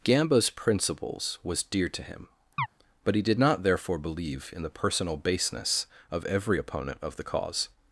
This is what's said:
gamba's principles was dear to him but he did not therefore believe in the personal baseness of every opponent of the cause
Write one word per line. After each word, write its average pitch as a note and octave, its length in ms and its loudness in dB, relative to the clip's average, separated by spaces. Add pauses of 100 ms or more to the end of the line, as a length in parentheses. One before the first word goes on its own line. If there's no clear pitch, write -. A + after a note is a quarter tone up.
gamba's C#3 460 4
principles - 920 -2
was F2 180 -2
dear F#2 280 0
to - 120 -10
him - 260 -14 (760)
but G2+ 100 2
he G2+ 80 4
did A2 180 4
not C3+ 240 4
therefore F2+ 360 2
believe D#2 580 -6
in E2+ 60 -8
the D#2+ 80 -4
personal F2+ 480 -2
baseness - 680 -2 (240)
of F2 140 -4
every G2 340 2
opponent C#2 460 -6
of D2+ 140 -6
the - 80 -10
cause - 440 -4 (220)